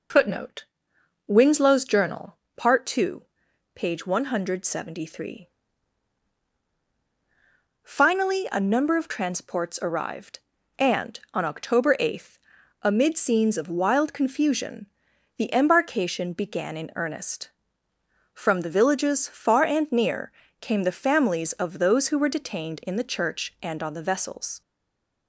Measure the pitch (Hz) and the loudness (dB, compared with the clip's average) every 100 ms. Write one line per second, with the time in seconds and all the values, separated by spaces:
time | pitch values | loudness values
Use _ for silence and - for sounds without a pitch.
0 | _ 294 214 - - - - _ _ _ | _ 2 4 -4 -10 -16 -20 _ _ _
1 | _ _ - 208 277 294 277 269 269 202 | _ _ 2 6 6 6 4 4 4 0
2 | 180 - - _ _ - 240 254 254 - | 0 -6 -14 _ _ 0 4 4 2 -2
3 | 165 - _ _ _ _ _ - 180 165 | -2 -4 _ _ _ _ _ -6 -4 -4
4 | 185 190 277 233 180 185 - 165 165 165 | -2 -2 0 -4 -2 -4 -4 -6 -8 -10
5 | 156 - 160 - 175 _ _ _ _ _ | -10 -8 -12 -12 -20 _ _ _ _ _
6 | _ _ _ _ _ _ _ _ _ _ | _ _ _ _ _ _ _ _ _ _
7 | _ _ _ _ _ _ _ _ - - | _ _ _ _ _ _ _ _ -14 2
8 | 294 381 381 381 370 - 196 233 294 330 | 2 4 0 -2 -2 -2 0 0 2 0
9 | 320 - 180 175 - 180 170 - 180 160 | -2 -6 -4 -4 -6 -6 -4 -4 -4 -2
10 | - - - - _ _ _ - 269 170 | -4 -10 -16 -20 _ _ _ 0 2 2
11 | 90 - - - 165 - - 240 277 - | -2 -12 -8 -4 -4 -6 0 2 4 2
12 | 156 - - _ _ _ _ _ 208 208 | 0 -4 -14 _ _ _ _ _ 0 4
13 | 302 320 - 226 220 208 160 175 190 262 | 2 2 2 4 2 0 -4 0 2 2
14 | 202 - 262 262 294 247 - - - _ | 0 -2 -2 2 0 0 -4 -10 -18 _
15 | _ _ _ - 220 247 294 339 330 226 | _ _ _ -6 0 2 6 4 4 -4
16 | 175 - 180 170 208 175 151 160 160 - | -4 -4 -6 -4 -4 -4 -6 -8 -8 -6
17 | 165 151 - - - _ _ _ _ _ | -6 -6 -8 -8 -12 _ _ _ _ _
18 | _ _ _ - - 185 170 180 254 277 | _ _ _ -2 2 2 0 4 4 4
19 | 294 277 - - - 233 311 302 302 233 | 0 0 -4 -4 2 4 4 0 0 0
20 | 196 - - _ _ _ - 214 180 - | 0 -2 -10 _ _ _ -4 0 0 -2
21 | 262 311 240 165 165 - 175 175 180 254 | 0 2 2 0 -4 -4 -6 0 2 4
22 | 269 294 285 294 - 180 160 156 - 190 | 2 0 0 -2 -6 -8 -6 -8 -6 -6
23 | 254 - 170 - - _ 180 160 156 156 | -6 -4 -4 -4 -10 _ -8 -6 -6 -6
24 | 160 185 - - - - _ _ _ _ | -4 -2 -4 -8 -10 -10 _ _ _ _
25 | _ _ | _ _